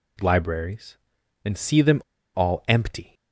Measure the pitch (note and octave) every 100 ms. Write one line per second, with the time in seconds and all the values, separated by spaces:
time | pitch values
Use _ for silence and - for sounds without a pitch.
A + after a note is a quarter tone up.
0 | _ - F#2 F2+ E2+ D#2+ E2+ G#2+ - _
1 | _ _ _ _ G#2 G2 - D3+ D3 C#3+
2 | - _ _ - F2+ F2+ - A#2 A2 -
3 | - _ _